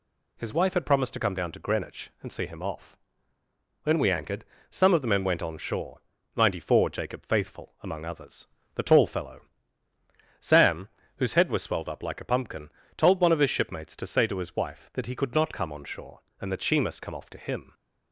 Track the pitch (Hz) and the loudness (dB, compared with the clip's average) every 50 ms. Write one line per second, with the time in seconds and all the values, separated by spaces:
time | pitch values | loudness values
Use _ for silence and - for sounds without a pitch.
0 | _ _ _ _ _ _ _ _ 120 107 113 165 185 - - 180 127 - 143 135 | _ _ _ _ _ _ _ _ -8 -2 0 0 0 2 0 -2 2 2 2 2
1 | 131 - - 123 - 104 95 90 90 85 - 90 - - 107 107 90 - - - | 2 -2 -4 -2 -2 -2 -2 -2 -4 -4 -6 -8 -2 0 0 0 0 -4 -10 -14
2 | - - _ _ - 120 - - 92 80 82 82 87 98 - - - - - _ | -14 -14 _ _ -10 -8 -4 -4 -6 -6 -6 -6 -4 -4 -6 -6 -12 -20 -20 _
3 | _ _ _ _ _ _ _ _ _ _ _ _ _ _ _ _ _ 147 160 160 | _ _ _ _ _ _ _ _ _ _ _ _ _ _ _ _ _ 0 0 2
4 | 127 98 90 80 76 - 101 107 - _ _ _ _ _ - - 185 196 190 156 | 2 2 2 0 -2 -6 -6 -6 -8 _ _ _ _ _ -2 2 4 4 4 4
5 | 131 117 101 98 95 92 90 85 92 82 80 78 - - 110 95 80 67 64 - | 2 2 0 2 2 0 0 0 -2 -6 -6 -6 -6 -4 -4 -4 -4 -6 -12 -18
6 | _ _ _ _ _ _ _ 120 113 104 90 87 - - 127 113 92 82 - - | _ _ _ _ _ _ _ 2 2 2 2 -2 0 4 4 4 4 4 0 -6
7 | 82 - - 78 _ _ 113 107 98 - - - 76 _ _ _ - 98 80 78 | -6 -6 -8 -14 _ _ 0 0 0 -2 -10 -16 -16 _ _ _ -8 -8 -8 -6
8 | 78 82 85 - 76 69 - - - _ _ _ _ _ _ - 110 - 156 151 | -6 -8 -8 -8 -12 -16 -14 -16 -16 _ _ _ _ _ _ -8 4 6 6 6
9 | 113 - - 92 73 67 65 65 - _ _ _ _ _ _ _ _ _ _ _ | 6 4 -2 -8 -8 -8 -16 -18 -20 _ _ _ _ _ _ _ _ _ _ _
10 | _ _ _ _ _ _ _ _ - - 160 165 151 98 80 82 98 - _ _ | _ _ _ _ _ _ _ _ 0 4 6 6 6 6 4 0 -8 -14 _ _
11 | _ _ _ _ 135 117 - 170 180 156 117 95 - - 92 82 80 82 78 - | _ _ _ _ -2 2 4 2 4 4 2 0 0 0 -2 -4 -2 -6 -8 -6
12 | - 82 80 - - - 123 131 127 - - 78 76 - _ _ _ _ _ - | -6 -6 -6 -6 -2 0 0 0 0 -4 -10 -12 -12 -14 _ _ _ _ _ 4
13 | - 175 190 180 180 170 165 147 147 131 - - 117 - - 80 80 - - - | 4 4 6 6 4 4 6 4 2 2 2 -2 -2 -2 -4 -10 -8 -10 -8 -8
14 | 104 - - 131 117 104 101 92 90 - _ - 90 73 73 - - - _ - | -6 -2 0 0 0 2 0 -4 -4 -4 _ -4 -4 -4 -6 -16 -20 -8 _ -6
15 | 120 117 127 - 143 120 120 156 156 - - - 92 78 76 73 71 - - - | -6 -6 -4 -4 -4 0 0 0 0 0 -2 -6 -6 -6 -6 -12 -10 -12 -12 -12
16 | 71 67 - - _ _ _ _ 104 98 95 90 - - 156 151 113 85 - - | -12 -14 -16 -20 _ _ _ _ -4 -4 -4 -2 0 0 0 2 0 -2 -4 -6
17 | - - 80 73 - - - - - - 131 90 67 - _ _ _ _ _ _ | -10 -10 -10 -10 -12 -14 -18 -12 -8 -6 -6 -6 -8 -16 _ _ _ _ _ _
18 | _ _ | _ _